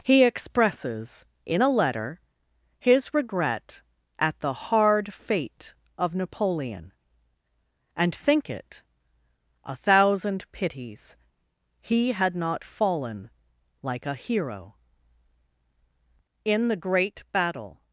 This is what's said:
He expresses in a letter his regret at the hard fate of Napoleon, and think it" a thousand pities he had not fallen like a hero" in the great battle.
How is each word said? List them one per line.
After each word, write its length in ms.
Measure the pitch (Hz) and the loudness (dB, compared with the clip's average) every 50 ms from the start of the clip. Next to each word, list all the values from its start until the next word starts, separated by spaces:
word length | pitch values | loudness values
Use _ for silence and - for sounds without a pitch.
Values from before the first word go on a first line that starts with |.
| - | 4
He 200 | - 269 269 254 | 4 6 6 6
expresses 1000 | 240 _ - - - _ 247 226 202 - - - 131 113 110 113 - - - - _ _ _ _ | 6 _ -2 -12 -2 _ 2 2 2 2 -2 -6 -6 -6 -6 -8 -10 -14 -20 -20 _ _ _ _
in 160 | - 160 185 | -2 0 2
a 80 | 240 277 | 2 4
letter 500 | 269 226 170 135 120 110 107 123 165 _ _ _ _ _ _ _ _ _ _ _ _ _ | 4 4 2 2 0 -2 -6 -6 -8 _ _ _ _ _ _ _ _ _ _ _ _ _
his 340 | - 247 247 269 262 - - | 4 4 4 4 4 0 -2
regret 680 | 302 262 226 202 180 160 131 117 - _ - - - _ _ _ _ _ _ _ | -2 -2 0 -2 0 0 0 0 -2 _ -14 -20 -20 _ _ _ _ _ _ _
at 220 | - 156 156 - _ | -2 0 0 0 _
the 140 | - 143 123 | -4 -4 -4
hard 600 | - - - 226 220 214 208 208 214 202 208 - | -4 -4 0 2 4 6 4 4 2 -2 -6 -14
fate 600 | - - - 220 180 139 - _ _ - - _ _ _ _ _ | -18 -4 -2 -2 -2 -2 -6 _ _ -18 -18 _ _ _ _ _
of 180 | - 180 170 170 | -2 -2 -2 0
Napoleon, 760 | 185 185 - - - 214 190 180 156 139 123 107 90 82 92 _ _ _ _ _ _ _ _ _ _ _ _ _ _ _ _ _ _ _ _ _ | -4 -6 -6 -4 -2 -2 -2 0 -2 -4 -6 -8 -10 -12 -16 _ _ _ _ _ _ _ _ _ _ _ _ _ _ _ _ _ _ _ _ _
and 180 | - 175 175 165 | -2 -2 -2 -2
think 360 | - - - 294 311 - - | 0 2 2 2 2 2 -4
it" 340 | 110 - - _ - - _ _ _ _ _ _ _ _ _ _ _ _ _ _ _ _ _ | -10 -10 -10 _ -20 -20 _ _ _ _ _ _ _ _ _ _ _ _ _ _ _ _ _
a 120 | - | -12
thousand 760 | 135 - - 208 196 196 196 202 202 190 - 208 196 185 - _ | -12 -4 2 4 6 6 6 4 2 0 -2 -4 -6 -6 -8 _
pities 680 | - - 202 165 - 135 123 117 104 - - - - _ _ _ _ _ _ _ _ _ _ _ _ _ | -8 -6 -6 -6 -4 -8 -12 -12 -14 -16 -18 -20 -20 _ _ _ _ _ _ _ _ _ _ _ _ _
he 320 | _ - 226 233 240 254 | _ 0 0 0 2 0
had 220 | 233 190 190 185 180 | 0 0 0 0 0
not 280 | 175 170 165 165 - | -2 -4 -2 -4 -6
fallen 680 | - - - - 220 196 180 156 135 117 107 101 95 - _ _ _ _ _ _ _ _ _ _ | -8 -14 -4 -2 -2 0 0 -2 -4 -6 -8 -10 -12 -16 _ _ _ _ _ _ _ _ _ _
like 240 | - 135 123 123 - | -8 -6 -6 -6 -6
a 80 | 143 139 | -8 -8
hero" 600 | 123 - - 233 208 160 131 107 98 87 98 - _ _ _ _ _ _ _ _ _ _ _ _ _ _ _ _ _ _ _ _ _ _ _ _ _ _ _ _ _ _ _ _ _ _ | -8 -6 -4 -4 -2 -2 -4 -8 -12 -14 -18 -20 _ _ _ _ _ _ _ _ _ _ _ _ _ _ _ _ _ _ _ _ _ _ _ _ _ _ _ _ _ _ _ _ _ _
in 240 | 214 208 220 233 233 | -2 0 0 2 0
the 80 | 220 | -2
great 460 | 175 - 185 185 185 185 208 _ - - _ | -2 -2 0 0 2 0 0 _ -14 -18 _
battle. 480 | - 196 175 175 - 131 107 95 78 _ _ _ | -2 0 0 0 -4 -8 -14 -14 -18 _ _ _